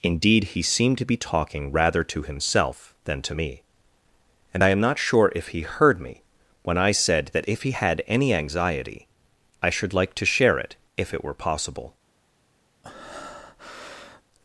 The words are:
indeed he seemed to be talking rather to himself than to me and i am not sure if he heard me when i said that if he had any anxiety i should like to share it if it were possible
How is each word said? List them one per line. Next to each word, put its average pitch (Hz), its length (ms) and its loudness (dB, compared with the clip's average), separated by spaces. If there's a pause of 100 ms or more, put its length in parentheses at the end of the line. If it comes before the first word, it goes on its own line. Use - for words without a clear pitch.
indeed 101 420 4 (100)
he 117 80 -2
seemed 123 340 2
to 127 80 -4
be 117 120 0
talking 73 540 -4
rather 80 340 2
to - 180 -6
himself 71 680 -2 (140)
than 71 180 -4
to - 120 -6
me 78 300 -6 (920)
and 95 80 4
i 95 80 8
am 98 120 4
not 123 180 0
sure 107 360 4
if 85 140 -6
he 82 140 -6
heard 117 400 2
me 62 220 -14 (400)
when 87 140 0
i 98 140 4
said 80 400 2
that - 160 -2
if 104 140 -2
he 135 100 -2
had 87 380 0
any 123 260 2
anxiety 76 720 -4 (540)
i 87 80 2
should 92 240 -4
like 92 220 2
to 98 100 -4
share 104 320 4
it - 180 -8 (220)
if - 160 -4
it 73 100 -6
were 71 120 -8
possible - 580 -6 (2500)